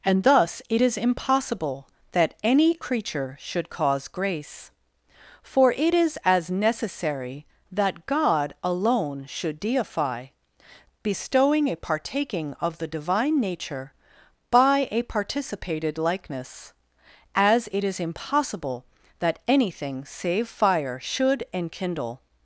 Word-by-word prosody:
And 190 0 +3
thus 255 -5 +5
it 225 +1 +2
is 250 -3 +3
impossible 235 - 0 0.2
that 170 -3 +3
any 290 +9 +6
creature 155 - -4
should 170 -2 -4
cause 140 0 0
grace. 180 -6 -5 0.7
For 260 -2 +5
it 325 +5 +1
is 335 -3 +3
as 185 -1 +3
necessary 165 - -2 0.3
that 195 -3 -1
God 270 - +2
alone 180 - 0
should 155 +2 -5
deify, 155 - -2 0.8
bestowing 270 - +3
a - - -1
partaking 165 - -3
of 170 -1 -3
the 165 - -4
Divine 185 - 0
Nature 165 - -5 0.6
by 270 +2 +6
a 230 +3 0
participated 200 - -4
likeness, 160 -6 -4 0.6
as 210 +3 +4
it 200 +1 -1
is 195 -2 -2
impossible 165 - -2 0.3
that 165 -2 0
anything 165 - +1
save 180 +9 -2
fire 160 - +1
should 265 - +1
enkindle. 165 -8 -5
185 Hz, 110 wpm, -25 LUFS, 155-245 Hz, 0.8 s, any